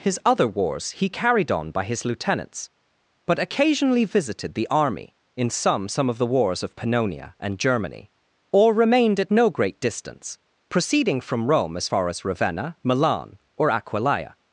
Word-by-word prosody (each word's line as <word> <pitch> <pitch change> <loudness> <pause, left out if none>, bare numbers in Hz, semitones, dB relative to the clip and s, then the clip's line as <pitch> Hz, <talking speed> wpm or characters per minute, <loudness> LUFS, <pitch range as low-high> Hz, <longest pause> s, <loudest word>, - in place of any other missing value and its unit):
His 195 -3 -1
other 245 +2 +5
wars - - -3
he 195 0 0
carried 230 +1 +2
on 80 0 -2
by 95 +4 -3
his 120 +5 -5
lieutenants; 120 -2 -4 0.6
but 175 - +2
occasionally 270 - +2
visited 205 -9 -3
the 110 0 -2
army, 150 0 0 0.2
in 120 -1 -2
some 95 -3 0
some 130 +5 -1
of 120 - -3
the 125 - +1
wars 120 -8 0
of - - -8
Pannonia 110 - -3
and 100 -2 -5
Germany, 120 -9 -1 0.4
or 215 +4 +6
remained 230 -2 +4
at 195 - 0
no 225 +1 +5
great - - -2
distance, - - -6 0.3
proceeding 180 - +1
from 120 -3 -4
Rome 90 -7 +1
as - - -2
far 90 - 0
as 85 +2 -6
Ravenna, 95 - -3
Milan, 130 +5 0 0.2
or - - +2
Aquileia. - - -2
135 Hz, 165 wpm, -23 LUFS, -, 0.6 s, or